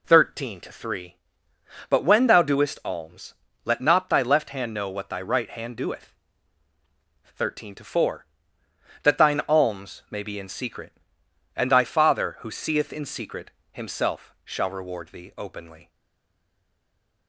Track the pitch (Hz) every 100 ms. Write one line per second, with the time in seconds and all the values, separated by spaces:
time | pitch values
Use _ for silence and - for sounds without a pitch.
0 | - 165 139 - 131 92 - - 113 101
1 | 90 _ _ _ _ _ _ - - 135
2 | 139 220 254 185 143 139 143 - 101 87
3 | 80 87 - _ _ _ - 117 131 180
4 | - 151 123 147 - 139 117 107 101 95
5 | - 92 95 123 113 - 117 117 156 -
6 | - _ _ _ _ _ _ _ _ _
7 | _ _ _ _ 113 - 110 98 - 175
8 | 139 80 _ _ _ _ _ _ _ -
9 | 147 143 151 147 - 156 123 101 98 -
10 | _ 104 104 101 95 - 123 - 85 _
11 | _ _ _ _ _ - 127 127 123 160
12 | 156 123 90 - 113 - - 151 147 156
13 | 143 - 104 92 - _ _ - 113 -
14 | 113 80 - _ - - 98 95 92 87
15 | 85 90 90 - 101 92 85 80 - _
16 | _ _ _ _ _ _ _ _ _ _
17 | _ _